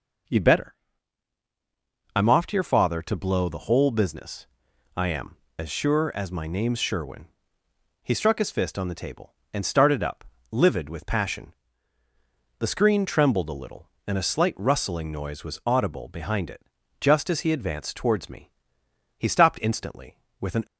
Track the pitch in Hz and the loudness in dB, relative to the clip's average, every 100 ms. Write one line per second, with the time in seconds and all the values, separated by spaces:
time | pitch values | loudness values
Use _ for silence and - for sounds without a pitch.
0 | _ _ _ - 151 - - _ _ _ | _ _ _ 4 4 4 0 _ _ _
1 | _ _ _ _ _ _ _ _ _ _ | _ _ _ _ _ _ _ _ _ _
2 | _ 101 107 143 - 202 180 120 90 82 | _ 0 4 4 4 -2 2 4 4 0
3 | - 90 92 92 90 78 - 123 143 110 | -2 -2 0 2 0 -4 2 4 4 2
4 | 95 78 - - - _ _ _ _ - | 0 -2 -14 -18 -20 _ _ _ _ -4
5 | 90 76 52 - _ - 78 - 143 151 | -2 -2 -8 -16 _ -12 -8 -2 0 0
6 | 156 - 95 87 80 92 117 117 - 90 | 0 -4 -4 -4 -4 -2 -2 -2 -2 -4
7 | 69 - 76 _ _ _ _ _ _ _ | -6 -12 -16 _ _ _ _ _ _ _
8 | - 117 220 220 208 - 90 - 90 85 | -4 0 2 0 -2 -2 -2 -2 -6 -6
9 | 76 64 - _ _ 104 - - 143 135 | -10 -12 -18 _ _ -6 0 4 4 4
10 | 80 - - _ _ 110 175 104 71 78 | -2 -6 -20 _ _ 2 2 2 -6 -10
11 | - 113 98 - - _ _ _ _ _ | -2 -2 -2 -6 -12 _ _ _ _ _
12 | _ _ _ _ _ _ 117 - 214 208 | _ _ _ _ _ _ -6 4 4 4
13 | 190 - 147 98 78 69 64 - - _ | 2 4 4 4 -2 -6 -10 -14 -20 _
14 | - 98 - - 180 - 107 143 - 85 | -4 -2 -2 0 0 0 -2 0 -2 -4
15 | 80 76 73 73 82 - 120 127 101 69 | -4 -6 -6 -8 -10 -6 0 0 0 -6
16 | 65 90 80 107 85 - _ _ _ _ | -10 -10 -4 -2 -4 -10 _ _ _ _
17 | 139 151 - 160 160 156 95 76 - - | 2 4 2 -2 -2 -2 -2 -4 -8 -4
18 | 120 107 - - - _ _ _ _ _ | 0 0 -4 -16 -20 _ _ _ _ _
19 | _ _ 110 - 165 - 110 110 85 - | _ _ -2 4 4 4 -2 -2 -8 -12
20 | 64 _ _ _ 92 113 - | -18 _ _ _ -2 -2 -4